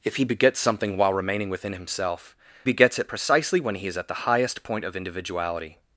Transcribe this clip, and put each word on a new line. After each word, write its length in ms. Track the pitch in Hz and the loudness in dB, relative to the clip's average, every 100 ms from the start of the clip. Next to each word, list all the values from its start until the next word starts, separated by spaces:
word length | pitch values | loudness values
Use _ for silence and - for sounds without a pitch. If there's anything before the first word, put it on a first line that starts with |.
If 140 | - - | -4 -2
He 60 | |
begets 360 | 123 113 131 - | 0 4 4 4
something 380 | 120 104 104 95 | 0 0 -2 2
while 160 | 98 | 2
remaining 360 | 95 95 104 98 | 2 -2 -4 -4
within 240 | 92 104 | -6 -6
Himself, 640 | 92 87 - 92 85 - _ _ - | -8 -8 -4 -4 -6 -12 _ _ -6
Begets 360 | 131 127 123 - | -4 6 6 6
it 100 | - | -4
precisely 540 | 113 - 151 151 180 | -4 2 2 4 0
when 160 | 127 95 | 0 -4
He 100 | 95 | -6
is 120 | 90 | -6
at 100 | - | -8
the 60 | |
highest 480 | 92 - 120 123 - | -6 0 2 2 -4
point 220 | - 110 | -6 -4
of 120 | 92 92 | -4 -6
individuality. 840 | 90 87 90 90 85 85 80 - _ | -6 -8 -6 -4 -4 -6 -8 -16 _